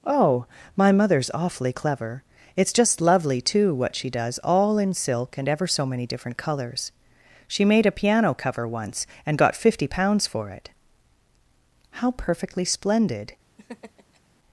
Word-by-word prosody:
"Oh, 220 - +3 0.3
my 195 0 +6
mother's 195 - +3
awfully 160 -7 -3
clever. 125 -3 -5 0.3
It's 190 0 +2
just 235 -7 +4
lovely, 165 -7 +3
too, 205 +3 +2
what 125 -1 -3
she 130 - -5
does 120 0 -5
all 200 +4 +3
in 195 -2 0
silk 125 -6 -3
and 135 0 -3
ever 155 +5 -1
so 150 -3 +1
many 125 -2 -5
different 120 +1 -9
colours. 130 -4 -5 0.6
She 205 - +1
made 215 +2 +5
a 200 - +5
piano 210 -2 +2
cover 125 -2 -5
once, 115 -3 -6 0.2
and 150 -1 0
got - - +4
fifty 210 -11 +2
pounds 195 +4 +1
for 110 - -6
it." - - -17 1.3
"How 250 +1 -1
perfectly 180 -4 -5
splendid!" 195 - -1
165 Hz, 150 wpm, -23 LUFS, 125-200 Hz, 1.3 s, my